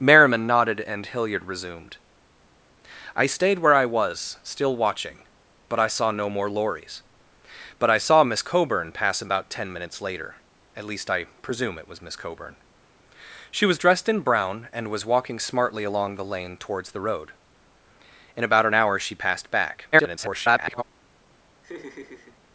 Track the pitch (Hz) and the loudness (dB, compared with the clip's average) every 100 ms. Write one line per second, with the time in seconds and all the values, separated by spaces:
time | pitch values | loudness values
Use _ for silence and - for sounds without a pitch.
0 | 131 156 143 117 113 120 113 104 107 104 | 10 10 10 6 4 4 4 0 -4 -8
1 | 101 123 113 98 90 90 90 85 71 - | -6 -4 -2 -4 -6 -8 -8 -12 -16 -20
2 | _ _ _ _ _ _ _ _ - - | _ _ _ _ _ _ _ _ -20 -18
3 | - - 131 - 185 190 160 139 127 113 | -8 -2 -2 2 0 4 4 4 2 0
4 | 101 85 - - - - 139 123 107 98 | -2 -4 -12 -14 -16 -4 -2 0 -2 -2
5 | 78 67 - _ _ _ _ 113 110 - | -10 -14 -20 _ _ _ _ 0 0 0
6 | 113 104 104 101 101 104 107 82 - - | -2 0 -4 -2 -4 -2 -4 -4 -12 -20
7 | _ _ _ _ - - - - 117 110 | _ _ _ _ -20 -20 -20 -2 2 2
8 | - 160 131 107 - 180 156 101 82 - | 6 6 6 0 0 0 2 -2 -4 -4
9 | 104 95 101 95 - - 98 87 87 - | -2 -2 -2 -4 -4 -10 -8 -8 -12 -8
10 | 98 90 76 - _ _ _ - 104 101 | -8 -8 -12 -16 _ _ _ -14 -10 -8
11 | - 92 82 _ - 120 123 82 - 85 | -4 -4 -4 _ -8 -4 -4 -6 -14 -18
12 | 85 - 87 82 82 - _ _ _ _ | -16 -12 -12 -12 -16 -18 _ _ _ _
13 | _ - - - - - 202 165 180 180 | _ -20 -20 -20 -12 0 2 4 4 4
14 | - 220 127 117 95 107 120 117 110 107 | 2 0 2 2 2 -6 -10 -8 -4 -6
15 | 101 123 127 117 - 127 123 107 104 104 | 0 0 0 -8 -4 0 0 -2 -4 -2
16 | 101 98 98 95 90 90 - 95 92 104 | -4 -6 -8 -8 -8 -12 -6 -6 -6 -6
17 | 104 92 78 - _ _ _ _ _ _ | -4 -6 -8 -20 _ _ _ _ _ _
18 | - - - - 117 110 110 110 107 98 | -20 -20 -16 -6 2 4 4 4 2 0
19 | - 101 95 90 - 110 80 - - 156 | -4 -4 -4 -4 -4 -2 -2 -6 2 4
20 | 87 87 110 95 - - - - - _ | 4 -4 -8 -2 2 2 0 -8 -12 _
21 | _ _ _ _ _ _ - 170 143 - | _ _ _ _ _ _ -18 -16 -14 -16
22 | 139 127 - _ _ | -18 -20 -20 _ _